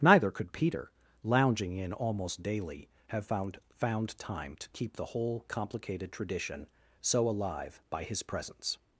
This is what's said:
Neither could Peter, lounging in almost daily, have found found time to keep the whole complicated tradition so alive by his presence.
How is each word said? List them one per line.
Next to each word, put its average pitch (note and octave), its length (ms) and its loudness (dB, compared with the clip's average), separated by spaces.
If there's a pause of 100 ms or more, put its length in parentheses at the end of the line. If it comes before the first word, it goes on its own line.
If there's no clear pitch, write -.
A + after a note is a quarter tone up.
Neither D3 300 10
could F2+ 200 -6
Peter, D#3 400 0 (320)
lounging A2 540 4
in F#2 160 -4
almost G2+ 480 -4
daily, F2 480 -4 (180)
have G#2+ 180 -4
found G2 360 -4 (160)
found A2 420 -2
time D2+ 400 -8
to - 120 -14
keep - 280 -8
the F2 100 -6
whole A#2 420 -4
complicated G2 680 -6
tradition F2+ 540 -6 (340)
so A#2+ 260 2
alive F#2+ 640 -2
by D#2+ 160 -4
his - 180 -6
presence. - 560 -6 (220)